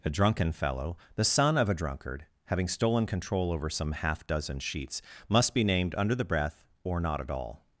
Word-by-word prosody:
A - - 0
drunken 100 +1 +3
fellow, 75 +3 -3 0.2
the 110 - +1
son 140 +8 +6
of 120 -5 +4
a - - +4
drunkard, 70 -3 -6 0.2
having 90 0 -1
stolen 115 +5 +2
control 90 -2 -2
over 80 -2 -3
some 80 -1 -2
half 75 +2 -3
dozen 75 -3 -3
sheets, 65 - -5 0.3
must 120 +3 +5
be 125 -3 +4
named 90 -4 +2
under 105 +4 +2
the 125 -1 -1
breath 75 -2 -2 0.2
or 90 -1 -2
not 75 -4 -1
at 65 - -12
all. 65 -1 -7
85 Hz, 200 wpm, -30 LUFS, 75-105 Hz, 0.3 s, son